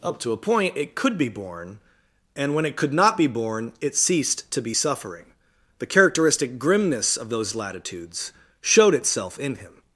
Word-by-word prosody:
Up - - -6
to 120 - -3
a 110 - -3
point 215 -4 0
it 145 - -6
could 270 -7 -1
be 145 - 0
borne, 95 -2 -13 0.6
and 140 +1 -2
when 155 +1 0
it 145 - -6
could 150 -2 -2
not 215 +6 +4
be 165 - +4
borne 115 -2 -5
it 145 - -4
ceased 165 -6 +2
to 135 - -2
be 115 -1 -7
suffering. - - -2 0.5
The - - -8
characteristic 160 -8 +3
grimness 185 - +2
of 115 - -12
those 110 -3 -4
latitudes 90 -5 -9 0.3
showed 215 -2 +6
itself 90 - -1
in 135 -4 -6
him. - - -21
135 Hz, 180 wpm, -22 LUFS, 110-165 Hz, 0.6 s, showed